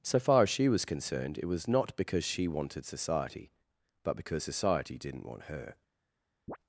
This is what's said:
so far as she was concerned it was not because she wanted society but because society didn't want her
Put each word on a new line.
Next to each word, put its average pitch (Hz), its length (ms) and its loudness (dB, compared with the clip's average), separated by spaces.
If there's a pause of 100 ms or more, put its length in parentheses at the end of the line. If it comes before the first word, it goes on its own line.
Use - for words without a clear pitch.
so - 140 2
far 127 260 8
as 98 60 6
she 135 180 2
was 113 160 4
concerned 69 540 -4
it - 80 -4
was 87 220 -2
not 127 280 2
because 92 280 0
she - 240 0
wanted 76 380 -4
society - 640 -4 (500)
but - 160 -2
because - 280 -4
society 78 560 0
didn't 65 280 -10
want 60 180 -12
her - 340 -10 (920)